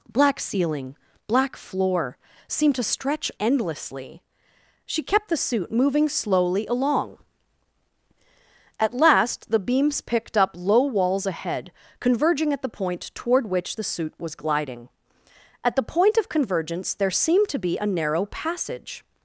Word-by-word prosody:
Black 280 +2 +3
ceiling, 150 -8 -3 0.3
black 260 +4 +2
floor 185 -8 -2 0.3
seemed 295 -2 +2
to 250 - -1
stretch 285 +7 -1
endlessly. 170 - -2 0.6
She 315 - -2
kept 420 +3 +1
the 330 - +1
suit 225 -9 -1
moving 285 +5 +3
slowly 190 -5 +1
along. 265 +5 -1 1.6
At 220 +2 +1
last 290 -3 +4
the 225 -1 +3
beams 270 +8 +1
picked 230 -1 -3
up 195 -2 +4
low 205 +8 +4
walls 195 -7 0
ahead, 190 -3 -4 0.3
converging 300 +5 +2
at 280 - -3
the 260 - -2
point 185 -6 -5
toward 250 0 +2
which 185 +2 -2
the 220 - -5
suit 165 -5 -3
was 165 -2 -7
gliding. 145 -6 -3 0.7
At 245 - +1
the 270 - +2
point 375 - +3
of 445 - +2
convergence 180 - -1
there 195 -2 0
seemed 370 - +4
to 275 - -2
be 180 -4 -1
a 210 - -3
narrow 165 -2 0
passage. 345 - -6
220 Hz, 145 wpm, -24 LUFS, 180-280 Hz, 1.6 s, last